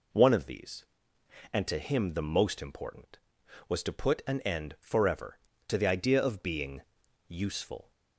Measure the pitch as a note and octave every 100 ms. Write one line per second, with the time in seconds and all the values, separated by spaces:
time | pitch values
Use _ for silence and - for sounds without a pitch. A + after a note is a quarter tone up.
0 | _ G2+ C3 A2 C2 B1 - - _ _
1 | _ _ _ - - G#2+ F#2+ D#2 - C#3
2 | F#2+ D#2+ D#2 E2+ G#2 - D2 - A#1+ -
3 | - - _ _ _ - - F2+ - -
4 | C3 D3+ - C3+ G2+ E2 D2+ - - A2+
5 | G2 D#2 - - _ _ - G2+ G2 F#2
6 | B2 C3+ C3 G2+ F2+ D#2 C#2 C2+ _ _
7 | _ _ _ F2 G2+ - - A#1+ - _
8 | _